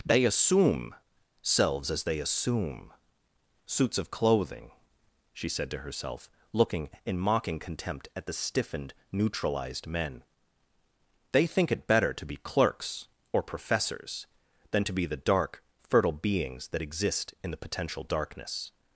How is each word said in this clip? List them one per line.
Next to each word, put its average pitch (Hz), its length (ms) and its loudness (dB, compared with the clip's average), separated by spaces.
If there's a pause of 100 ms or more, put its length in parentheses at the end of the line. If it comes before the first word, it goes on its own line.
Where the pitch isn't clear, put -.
"They 127 200 4
assume 107 720 4 (480)
selves 71 480 0
as 78 140 -4
they 80 120 0
assume 76 760 -2 (760)
suits - 320 0
of 87 100 -6
clothing," 82 640 2 (600)
she - 160 -8
said 71 240 -4
to 71 80 -6
herself, 69 480 -10 (260)
looking 95 360 2 (160)
in 92 140 -2
mocking 98 400 0
contempt 76 560 -8
at 90 100 -8
the 87 80 -8
stiffened, - 600 -4 (160)
neutralized 73 760 -2
men. 80 380 -4 (1080)
"They 151 120 6
think 175 260 2
it - 140 -2
better 98 300 4
to - 100 -10
be 71 120 -8
clerks - 720 0 (220)
or 98 120 2
professors - 840 -4 (460)
than 104 140 2
to 98 80 -4
be 90 120 2
the 73 120 -4
dark, 90 460 0 (180)
fertile 98 320 4
beings 76 560 -2
that 80 120 -4
exist 80 640 -4
in 85 80 -4
the 78 60 -6
potential - 460 -6
darkness. - 680 -6 (240)